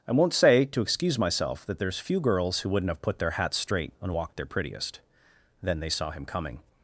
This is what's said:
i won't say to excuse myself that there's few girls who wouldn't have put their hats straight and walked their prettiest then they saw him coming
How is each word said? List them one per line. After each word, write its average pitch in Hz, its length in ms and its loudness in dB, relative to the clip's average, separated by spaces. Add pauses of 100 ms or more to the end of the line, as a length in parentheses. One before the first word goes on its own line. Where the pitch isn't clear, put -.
i - 40 -4
won't 160 220 4
say 135 320 8
to 135 160 -2
excuse 147 380 0
myself 82 460 -2
that 92 140 -4
there's 95 200 -2
few 185 200 -2
girls 92 400 0
who 101 100 -4
wouldn't 95 200 0
have 95 120 -4
put - 180 -4
their 85 120 0
hats - 260 -2
straight - 440 -2
and 92 120 -4
walked 82 240 -4
their 76 100 -6
prettiest - 540 -6 (640)
then 87 180 -2
they 80 100 -4
saw 78 200 -4
him 78 140 -10
coming 73 360 -6 (240)